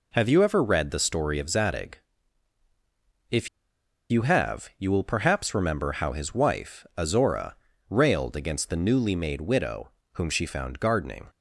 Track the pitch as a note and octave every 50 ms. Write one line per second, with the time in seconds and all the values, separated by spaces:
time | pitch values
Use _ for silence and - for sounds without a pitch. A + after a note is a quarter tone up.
0 | _ _ - A#2+ A2 A2 C#3 F3+ G3+ G3+ - G3+ C3+ G2+ G2 D#2+ D2+ C#2+ D2+ C#2+
1 | - - - E2 D2+ D2+ D2 D2 C#2+ D#2 - A2 G#2+ G2 - - G1+ - - _
2 | _ _ _ _ _ _ _ _ _ _ _ _ _ _ _ _ _ _ _ _
3 | _ _ _ _ _ _ - A#2 - - _ _ _ _ _ _ _ _ _ _
4 | _ _ A#2+ A#2 A2+ C#3 F3+ D3 D2 A1 - - - - _ _ F#2+ F#2+ G2 G2
5 | F#2 - - G#2+ - E3 G3 - - - - G#2 F2+ E2 D#2 D2 C#2+ C#2+ C#2+ -
6 | D#2 C#2+ B1 D2 C#2+ D2 - A2+ C#3 C3+ C#2+ - - - - - - - _ -
7 | E2+ D#2 F2+ A#2 C3+ A2 C2+ G#1 G1+ - - _ _ _ _ _ _ _ F#2+ A#2
8 | D3+ D3 G2+ D2 C2 A#1+ - D2+ C#2 E2 D2+ C#2 - - F2+ E2 F2 G#2 B2 C3+
9 | A#2 G#2 F#2+ F2 E2 D#2 C#2+ C#2 D2+ F2+ B2+ B2 E2 A#1 A1 G#1+ - - _ _
10 | _ _ _ - F2 D#2 - - E2+ - - C#2+ C2 C2 B1+ - - A2+ A#2 G#2
11 | D#2 C2 G1+ - - - _ _